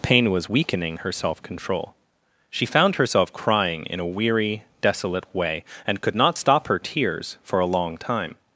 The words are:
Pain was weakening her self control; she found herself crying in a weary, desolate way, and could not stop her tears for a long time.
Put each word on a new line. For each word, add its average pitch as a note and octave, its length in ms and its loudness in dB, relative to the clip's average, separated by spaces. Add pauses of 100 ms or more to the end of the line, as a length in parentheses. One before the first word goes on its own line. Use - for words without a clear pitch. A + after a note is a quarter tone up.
Pain B2 300 4
was F2+ 180 0
weakening F2+ 480 -2
her F#2 140 -6
self - 300 -4
control; - 540 -6 (540)
she - 160 -2
found F3+ 320 4
herself G#2 340 2
crying F#2 540 0
in - 140 -6
a F2 60 -2
weary, G#2+ 600 -2 (160)
desolate F#2 520 0
way, E2 300 -2 (240)
and G2+ 140 -2
could G#2+ 160 -2
not C#3+ 240 2
stop D3 300 2
her F#2+ 120 0
tears - 640 -4
for - 160 0
a F2+ 60 4
long F2 320 0
time. G#2 400 -6 (180)